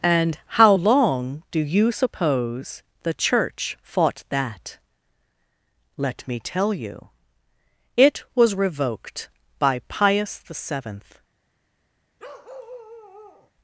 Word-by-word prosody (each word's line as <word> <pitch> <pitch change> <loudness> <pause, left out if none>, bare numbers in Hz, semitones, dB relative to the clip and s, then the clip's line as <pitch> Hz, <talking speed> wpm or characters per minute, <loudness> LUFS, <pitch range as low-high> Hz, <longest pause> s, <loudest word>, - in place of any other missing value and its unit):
And 165 -2 +2 0.2
how 220 -2 +10
long 175 - +2
do 160 - -1
you 200 +10 +2
suppose 135 - -2 0.2
the - - -2
church - - 0
fought - - -1
that? 130 -9 -5 1.2
Let 135 -2 -5
me 120 -2 -5
tell 195 - -1
you. - - -10 0.9
It 275 +3 +5
was 235 -4 +5
revoked 145 - -4 0.3
by 135 -3 +2
Pius 205 0 +1
the 165 - -15
Seventh. 115 -11 -8
165 Hz, 90 wpm, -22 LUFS, 130-205 Hz, 1.2 s, how